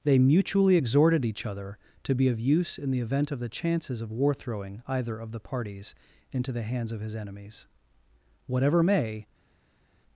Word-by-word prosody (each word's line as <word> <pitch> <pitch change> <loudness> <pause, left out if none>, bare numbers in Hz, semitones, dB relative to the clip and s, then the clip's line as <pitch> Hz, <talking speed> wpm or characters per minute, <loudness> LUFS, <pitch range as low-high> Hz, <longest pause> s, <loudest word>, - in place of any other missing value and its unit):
They 140 -3 +5
mutually 185 +7 +5
exhorted 150 0 +4
each 110 +1 -4
other 100 0 -7 0.3
to 135 - 0
be 130 +1 +3
of 120 -3 0
use 155 +8 +1
in 140 -1 -4
the 130 -2 0
event 140 +5 -1
of 135 - -4
the 120 -1 -5
chances 165 -3 -2
of 115 -1 -7
war 140 +5 +2
throwing 105 -5 -8
either 125 -4 -3
of 115 -1 -10
the 115 -2 -8
parties 100 -2 -7 0.4
into 130 0 -3
the 120 -1 -4
hands 115 0 -4
of 110 -2 -6
his 110 0 -6
enemies. 100 0 -11 0.8
Whatever 140 +7 +3
may 115 - +1
125 Hz, 175 wpm, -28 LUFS, 110-140 Hz, 0.8 s, They